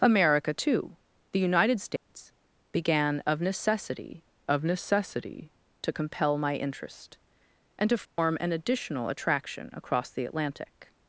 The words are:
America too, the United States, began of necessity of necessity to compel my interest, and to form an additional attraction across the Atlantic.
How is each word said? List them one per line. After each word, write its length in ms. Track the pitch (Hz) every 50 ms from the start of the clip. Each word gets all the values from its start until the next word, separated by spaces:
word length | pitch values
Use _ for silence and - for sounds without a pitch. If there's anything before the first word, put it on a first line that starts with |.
America 500 | - 240 220 202 175 156 147 147 - 156
too, 460 | 151 - - 302 262 170 - - 165 _ _ _ _ _ _ _
the 80 | - 196
United 400 | 185 180 180 170 190 233 254 196
States, 540 | - - - - _ _ _ - - - _ _ _ _ _ _ _ _
began 500 | - 170 160 - 156 151 147 147 147 147 -
of 120 | 143 156 151
necessity 840 | 170 185 190 - - 214 220 208 - - - - - - - 165 _ _ _ _ _ -
of 120 | 147 143
necessity 880 | 151 165 180 180 - - 202 202 196 - - 123 - 101 - - 156 - _ _ _ _ _ _
to 120 | - -
compel 440 | - - 156 151 - - 156 147 147
my 200 | 147 147 143 147
interest, 640 | - 139 143 139 - - - - - - - - _ _ _ _ _ _ _ _ _ _ _ _ -
and 100 | 208 208
to 80 | 233
form 400 | 214 - _ _ - 165 160 160 -
an 100 | 175 175
additional 580 | 170 160 - - 262 247 - - 151 127 120 92
attraction 600 | 143 - - 175 151 139 - - - - - 71
across 380 | - 131 - - 139 123 123 -
the 140 | - - 123
Atlantic. 640 | - - 156 151 143 139 - - - _ _ - - _ _ _